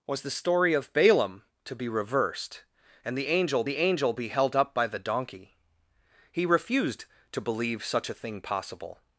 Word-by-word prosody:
Was 140 -1 -4
the 140 - -6
story 175 +4 +3
of 140 -4 -1
Balaam 100 +1 +5 0.2
to 135 - -9
be 125 0 -6
reversed, 115 +4 -2 0.4
and 120 - -4
the 135 0 -3
angel 170 -6 +2
the 140 0 -3
angel 170 -7 +2
be 115 -1 -6
held 135 +3 +1
up 140 0 +3
by 120 -1 +2
the - - -7
donkey? 95 -2 -5 0.8
He 170 - -1
refused 205 +10 +1 0.3
to - - -5
believe 115 -1 -3
such - - -2
a - - -6
thing 105 -4 -9
possible. - - -7
135 Hz, 175 wpm, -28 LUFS, 115-155 Hz, 0.8 s, Balaam